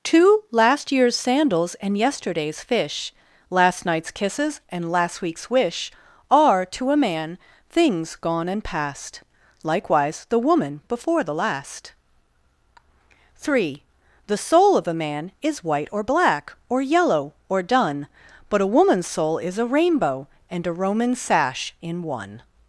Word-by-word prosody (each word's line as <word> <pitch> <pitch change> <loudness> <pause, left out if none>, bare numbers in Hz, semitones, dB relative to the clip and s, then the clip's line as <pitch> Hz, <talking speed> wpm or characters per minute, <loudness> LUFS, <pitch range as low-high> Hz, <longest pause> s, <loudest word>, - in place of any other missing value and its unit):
Two 390 +6 +6
Last 230 +6 +3
year's 250 -3 +4
sandals 250 - +1
and 200 0 -3
yesterday's 180 - -2
fish, 225 - -2 0.4
Last 180 0 +3
night's 165 -2 -2
kisses 290 +10 -3
and 175 -1 -6
last 175 0 0
week's 170 +1 -7
wish 245 -10 0 0.4
Are, 265 -10 +6
to 255 +8 -4
a 290 - +3
Man, 170 - -1 0.3
things 260 - +1
gone 165 0 -3
and 200 +4 -4
past; 145 -4 -7 0.4
Likewise 155 -3 0
the 230 - +3
woman 235 - +1
before 310 +7 -1
the - - -6
last! - - -5 1.4
Three 220 - -1 0.4
The 210 0 -2
soul 360 - +6
of - - -5
a 170 - -1
man 155 +2 -6
is 300 - -3
white 150 -2 -2
or 210 0 -3
black, 265 - +1 0.2
or 250 +2 +1
yellow, 270 - +2 0.2
or 190 0 +1
dun; 175 - 0 0.4
But 205 -1 +1
a 195 +1 0
woman's 310 - +5
soul 160 -2 -1
is 180 +6 -6
a 235 +1 0
rainbow 285 - +1 0.2
and 175 0 -6
a 175 - -1
Roman 205 +8 0
sash 130 - 0
in 170 +1 -7
one. 115 -8 -9
190 Hz, 145 wpm, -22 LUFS, 165-260 Hz, 1.4 s, Two